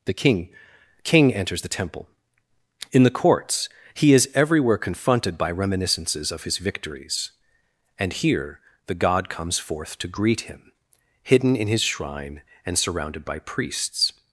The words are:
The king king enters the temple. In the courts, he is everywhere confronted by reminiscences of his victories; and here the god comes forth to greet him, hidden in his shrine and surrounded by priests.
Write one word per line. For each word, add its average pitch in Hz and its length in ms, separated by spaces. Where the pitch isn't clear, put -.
The 120 80
king 95 360
king 143 300
enters 92 300
the - 80
temple. - 380
In 131 140
the 120 60
courts, - 580
he 147 180
is 127 220
everywhere 139 420
confronted 98 600
by 82 140
reminiscences 90 800
of 82 120
his 87 140
victories; 76 760
and 95 140
here 78 480
the 95 80
god 90 340
comes 85 300
forth - 400
to - 80
greet 104 360
him, - 280
hidden 127 320
in 107 100
his 107 140
shrine 71 640
and 90 140
surrounded 78 460
by 76 140
priests. - 760